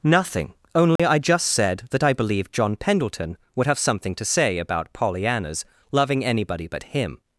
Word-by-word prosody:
"Nothing; 175 +4 +2 0.2
only 165 0 +5
I 155 -2 +5
just 170 +4 +3
said 100 -1 +2
that 135 +2 0
I 140 -2 +5
believed 105 -5 -2
John 105 -3 +1
Pendleton 105 - -2 0.2
would 125 +2 +1
have 145 -4 +2
something 95 -2 0
to - - -7
say 90 - +3
about 85 - -4
Pollyanna's 95 -5 -2 0.3
loving 140 -2 +2
anybody 100 -9 -2
but - - -8
him." - - -4
120 Hz, 170 wpm, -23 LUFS, 95-150 Hz, 0.3 s, only